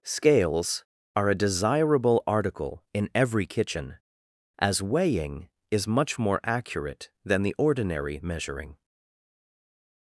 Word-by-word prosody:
Scales 115 Hz, -, +3 dB, 0.3 s
are 100 Hz, -1 st, +3 dB
a 100 Hz, -, +3 dB
desirable 120 Hz, -, +3 dB
article 105 Hz, -2 st, -2 dB
in 105 Hz, 0 st, -2 dB
every 115 Hz, -6 st, +2 dB
kitchen, -, -, -4 dB, 0.6 s
as 100 Hz, -1 st, +2 dB
weighing 90 Hz, -, -1 dB, 0.2 s
is 105 Hz, -1 st, 0 dB
much 140 Hz, +7 st, +1 dB
more 100 Hz, -5 st, +1 dB
accurate 115 Hz, +1 st, -5 dB
than 100 Hz, 0 st, +1 dB
the 100 Hz, -, -1 dB
ordinary 85 Hz, -, 0 dB
measuring. 85 Hz, -3 st, -7 dB
105 Hz, 105 wpm, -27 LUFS, 95-120 Hz, 0.6 s, Scales